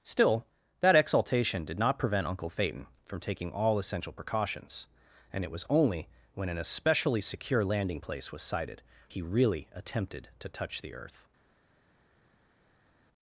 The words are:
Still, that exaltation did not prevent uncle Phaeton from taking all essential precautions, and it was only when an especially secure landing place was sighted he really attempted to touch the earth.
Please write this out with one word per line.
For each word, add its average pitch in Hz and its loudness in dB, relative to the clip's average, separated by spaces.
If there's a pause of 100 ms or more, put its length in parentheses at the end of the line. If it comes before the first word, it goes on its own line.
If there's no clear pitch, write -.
Still, 123 2 (340)
that 180 6
exaltation 120 4
did 80 -4
not 120 2
prevent 98 2
uncle 85 -4
Phaeton 78 -2 (180)
from 92 -6
taking 87 -6
all 110 2
essential 90 -2
precautions, - -4 (440)
and 95 -2
it 85 -6
was 85 -6
only 127 2 (240)
when 98 -4
an 85 -2
especially 123 0
secure - 0
landing 95 0
place - -8
was 73 -8
sighted 80 -4 (300)
he 92 -6
really 95 2
attempted - -6 (100)
to - -10
touch - -8
the 73 -10
earth. - -14 (2000)